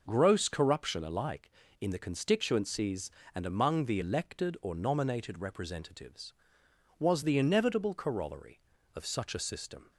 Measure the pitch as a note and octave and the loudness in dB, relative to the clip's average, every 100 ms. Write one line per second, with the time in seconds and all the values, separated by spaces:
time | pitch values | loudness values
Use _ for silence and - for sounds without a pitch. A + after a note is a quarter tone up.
0 | - A2+ F3 G#3 - - C#3 D3 - E2+ | 0 6 6 6 2 2 4 4 0 -4
1 | D#2+ F2 C#3 D#2 - _ - _ G2+ F2+ | -2 -2 -2 -6 -14 _ -20 _ -4 -4
2 | - F2 - A3 - A#2 G2+ - G#2 F#2+ | -6 -6 0 2 4 2 2 -2 -2 -2
3 | - - - F2+ F2+ G2 C3+ D#3+ B2 G2 | -8 -14 -10 -6 -4 2 2 2 0 0
4 | F2 C3 - - F3+ E3+ F#2+ E2+ A2 D3 | 0 -2 -2 -4 -4 -4 -4 -2 0 0
5 | C3+ A#2+ - E2+ F#2+ - E2+ F2 D#2 - | 0 -2 -6 -8 -8 -6 -8 -8 -10 -16
6 | C2 - - _ _ _ _ _ _ _ | -18 -16 -18 _ _ _ _ _ _ _
7 | D#3+ E3+ D3+ C#3 C#3 G#3 A#3+ A3 G#3 F3+ | 2 2 2 4 6 4 4 0 -2 -2
8 | D3+ G#2+ D2+ C#2+ - - _ _ _ - | -2 -2 -4 -6 -14 -20 _ _ _ -10
9 | - - - - - F#2 - D#2 - | -4 -4 -4 -6 -6 -8 -10 -14 -16